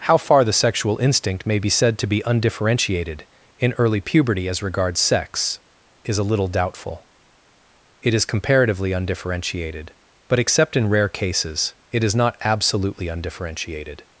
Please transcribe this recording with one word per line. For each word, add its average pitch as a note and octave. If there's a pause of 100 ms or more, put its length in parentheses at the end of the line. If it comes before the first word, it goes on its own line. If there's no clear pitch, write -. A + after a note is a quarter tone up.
How E3
far C#3+
the G#2+
sexual A2
instinct A2
may G#2+
be G2+
said A#2
to -
be G#2
undifferentiated G#2+ (340)
in B2
early A2
puberty G#2+
as F2+
regards F#2
sex - (440)
is G#2+
a G#2
little G2+
doubtful. F2+ (960)
It A2+
is G#2
comparatively G#2
undifferentiated, F2+ (340)
but B2
except -
in A2+
rare G#2
cases - (160)
it A#2
is G#2
not A#2+
absolutely G2+
undifferentiated. D#2+ (180)